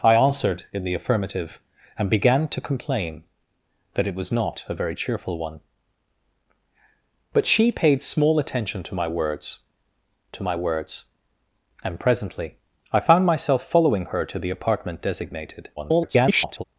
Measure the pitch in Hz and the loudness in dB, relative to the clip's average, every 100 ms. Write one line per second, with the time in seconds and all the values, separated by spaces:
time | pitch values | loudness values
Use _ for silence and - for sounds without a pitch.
0 | 113 113 135 135 104 90 - 101 92 90 | 6 6 4 2 0 -2 -6 -6 -2 -2
1 | - 110 95 92 82 - _ _ - - | 0 0 0 -4 -6 -10 _ _ -18 -4
2 | 101 104 120 135 156 - - 135 - 123 | 0 4 4 2 0 -4 -4 -4 -2 -4
3 | 85 80 _ _ _ _ _ _ _ - | -4 -8 _ _ _ _ _ _ _ -2
4 | 101 92 90 117 95 - - 87 90 82 | -2 -2 -2 0 -2 -6 -10 -4 -4 -4
5 | - 117 - 85 80 80 _ _ _ _ | -4 -4 -4 -6 -6 -10 _ _ _ _
6 | _ _ _ _ _ _ _ _ _ _ | _ _ _ _ _ _ _ _ _ _
7 | _ _ _ 151 - - 233 - 160 139 | _ _ _ 0 2 2 2 4 2 4
8 | - - 151 156 - 127 110 98 85 92 | 2 2 2 2 0 -4 -4 -6 -6 -4
9 | 85 85 78 73 - - _ _ _ _ | -2 0 -2 -2 -8 -10 _ _ _ _
10 | _ _ _ - 95 87 87 80 78 - | _ _ _ -6 -4 -2 -2 -2 -4 -12
11 | - _ _ _ _ _ _ _ 98 87 | -14 _ _ _ _ _ _ _ -8 -2
12 | 123 120 98 - 80 _ _ _ - 107 | 0 0 -2 -8 -10 _ _ _ -2 0
13 | - 175 180 160 - 131 - 170 165 101 | 4 4 4 2 2 0 2 4 4 2
14 | 90 90 82 95 90 92 - 107 - 85 | -2 -4 -2 -4 -6 -4 -2 -2 -4 -4
15 | 101 90 80 82 78 - - - 76 165 | -4 -2 -4 -8 -12 -14 -14 -12 0 0
16 | 165 120 170 - - - - | 2 4 4 2 -2 -6 -12